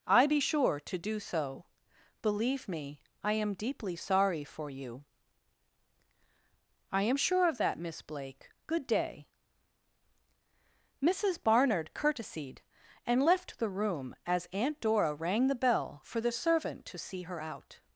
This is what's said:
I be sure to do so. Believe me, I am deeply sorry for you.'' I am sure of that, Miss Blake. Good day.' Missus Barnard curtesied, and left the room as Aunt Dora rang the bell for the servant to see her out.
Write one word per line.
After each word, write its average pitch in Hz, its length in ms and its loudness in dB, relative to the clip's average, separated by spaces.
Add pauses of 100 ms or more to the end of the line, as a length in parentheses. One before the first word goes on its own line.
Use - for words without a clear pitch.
I 220 180 8
be 294 160 2
sure 247 400 2
to - 180 -6
do 214 220 -4
so. 151 460 -4 (560)
Believe 226 480 0
me, 147 320 -6 (200)
I 208 120 0
am 214 200 0
deeply 202 440 -4
sorry 190 480 2
for 147 240 -8
you.'' 135 340 -8 (1900)
I 196 120 2
am 240 140 2
sure 359 300 2
of 285 100 0
that, 180 200 2
Miss 165 240 -6
Blake. 139 480 -10 (160)
Good 320 220 -2
day.' 156 400 0 (1700)
Missus 370 360 2
Barnard 220 560 2
curtesied, 165 680 -4 (440)
and 247 180 2
left 339 380 2
the 220 100 0
room 185 460 -2 (100)
as 180 280 0
Aunt 254 280 -2
Dora 202 340 2
rang 190 320 2
the 269 80 2
bell 156 480 0
for - 180 -4
the 233 100 0
servant 302 560 0
to 175 120 -10
see 180 240 -8
her 170 180 -6
out. 156 380 -10 (160)